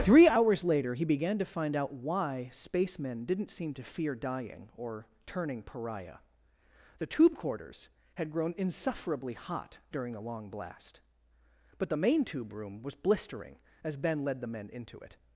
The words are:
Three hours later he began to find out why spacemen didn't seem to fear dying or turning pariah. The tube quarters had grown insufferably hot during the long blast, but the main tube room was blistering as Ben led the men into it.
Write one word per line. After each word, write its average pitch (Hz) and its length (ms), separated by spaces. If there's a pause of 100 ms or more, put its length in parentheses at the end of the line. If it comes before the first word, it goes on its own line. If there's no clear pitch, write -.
Three 302 240
hours 226 360
later 143 320
he 147 100
began 156 320
to 196 80
find 151 300
out 143 180
why 135 580
spacemen 143 760
didn't 185 260
seem 156 240
to 127 80
fear 151 320
dying 117 600
or 113 300 (220)
turning 147 340
pariah. 110 560 (800)
The 160 80
tube 320 300
quarters 87 540 (260)
had 156 160
grown 165 260
insufferably 170 760
hot - 440 (140)
during 123 220
the 107 60
long 110 300
blast, 95 520 (760)
but - 120
the 151 80
main 247 280
tube 117 260
room 104 300
was 139 140
blistering 113 640 (240)
as 156 120
Ben 151 280
led 135 180
the 117 60
men 107 260
into 120 260
it. - 180 (180)